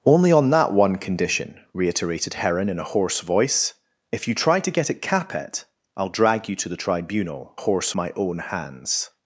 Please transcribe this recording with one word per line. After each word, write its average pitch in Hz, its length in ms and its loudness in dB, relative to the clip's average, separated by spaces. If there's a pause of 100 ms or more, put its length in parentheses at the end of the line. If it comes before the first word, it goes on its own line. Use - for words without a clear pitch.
"Only 170 260 8
on 147 180 6
that 156 220 4
one 98 240 4
condition," - 640 -4 (140)
reiterated 87 640 -2
Heron 92 340 0
in 87 100 -4
a 85 40 -6
hoarse 95 360 0
voice; 98 540 0 (380)
"if - 160 -6
you 123 60 -2
try 165 260 2
to 185 120 -4
get 160 180 0
at - 120 -6
Capet, - 640 -4 (300)
I'll 95 140 -2
drag 110 400 2
you 98 60 -4
to - 140 -6
the 85 80 -6
Tribunal 87 800 -4
hoarse 95 380 0
my 87 220 -2
own 90 240 -2
hands." 69 720 -6 (140)